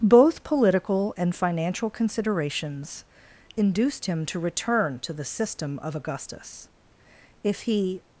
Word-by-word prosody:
Both 245 +9 +9
political 200 - +3
and 175 0 0
financial 180 +5 -1
considerations 165 -10 -2 0.5
induced 215 +5 +1
him 165 -4 -2
to 180 - -3
return 175 - 0
to 165 - -5
the 150 -2 -8
system 155 - -4
of 155 +3 -7
Augustus. 155 - -9 0.8
If 205 -2 -1
he 190 -5 -1
190 Hz, 115 wpm, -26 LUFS, 165-220 Hz, 0.8 s, Both